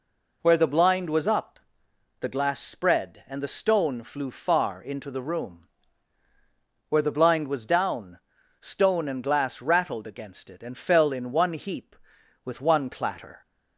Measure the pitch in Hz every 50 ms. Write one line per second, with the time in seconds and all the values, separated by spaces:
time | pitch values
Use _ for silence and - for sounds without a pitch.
0 | _ _ _ _ _ _ _ _ _ 165 170 156 165 139 139 160 175 185 185 185
1 | 185 160 151 160 143 196 220 170 - _ _ _ _ _ _ _ _ _ _ _
2 | _ _ _ _ - 120 110 131 - 139 139 - - - - - - 185 160 127
3 | 95 87 - - - - 135 143 135 135 - - - 214 226 208 175 147 127 117
4 | 113 - - 143 143 131 - - - - 170 151 123 104 92 92 - 139 139 139
5 | - 143 127 131 123 147 170 165 131 98 85 85 _ _ _ _ _ _ _ _
6 | _ _ _ _ _ _ _ _ _ _ _ _ _ _ _ _ _ _ 151 156
7 | 147 147 127 147 160 170 165 160 156 131 139 127 110 110 170 175 190 190 151 120
8 | 101 90 85 - _ _ _ _ _ _ _ _ - - - - 196 190 185 170
9 | 156 143 131 131 113 139 147 147 139 127 - - 123 143 170 180 180 - 131 113
10 | 104 107 101 - 110 101 90 - - - 92 - - 123 127 - - - 175 165
11 | 156 147 135 127 123 123 123 156 175 175 165 147 - 202 180 127 _ _ _ _
12 | - _ _ _ _ _ _ _ _ 131 120 - 131 160 160 151 139 123 - -
13 | 131 107 92 87 - 71 - - _ _ _ _ _ _ _